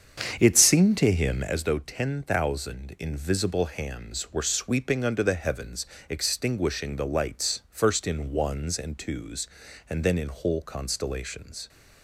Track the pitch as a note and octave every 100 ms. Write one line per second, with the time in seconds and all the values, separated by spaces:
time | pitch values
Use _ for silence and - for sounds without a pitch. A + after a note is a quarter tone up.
0 | - - - - A#2 - - D3+ G3 G#3
1 | A#2+ F2 C#2 B1+ - E2 D#2+ D2 - -
2 | B2+ C#3+ - F#2 D2 C#2 - B1+ C2 -
3 | D#2+ D2 D2+ G2 G2+ F2+ E2+ - D2 A#1+
4 | A#1 A#1 - E2 - - - B2 - C3
5 | B2 A2 G2+ F2 E2 C2 B1 B1 - -
6 | - D#2+ - - B2+ A#2 E2 - C#2+ C#2
7 | C#2 D#2 C#2 - - - _ - A2 -
8 | F#2+ D#2 C#2+ D2 D2 C#2 D#2+ E2+ D#2+ D2
9 | - B1+ A1+ A#1 - - - - _ D#2
10 | E2+ F2+ D2 C#2 F2 D#2+ - C2+ C2+ -
11 | C2+ C2 B1+ - C#2+ - - - - -